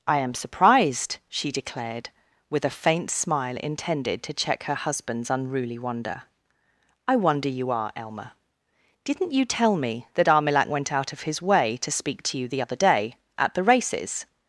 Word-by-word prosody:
"I 150 - +4
am 130 -3 -2
surprised," 190 - +4
she 145 - -3
declared, 120 -4 -7 0.4
with 150 0 -1
a - - +2
faint 165 +6 0
smile 130 -6 -1
intended 150 0 -4
to 155 - -7
check - - -1
her 145 - -2
husband's 120 -6 -4
unruly 130 -2 -3
wonder. 120 -2 -6 0.8
"I 260 - +4
wonder 150 - +2
you 130 -1 -3
are, 110 -3 -2
Elmer. 110 -3 -11 0.7
Didn't 335 +6 -2
you 270 0 +3
tell 230 -3 +3
me 120 -6 -4
that 175 - +4
Armillac 150 -3 +5
went 145 0 -2
out 135 +1 -1
of 150 - -12
his 155 +1 -4
way 175 - +3
to 150 - -4
speak 145 -1 -3
to - - -1
you 125 -1 -4
the 135 +2 -3
other 125 0 -4
day 115 - +3 0.2
at - - +1
the 180 - -1
races? 250 - +2
140 Hz, 175 wpm, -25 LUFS, 125-165 Hz, 0.8 s, Armillac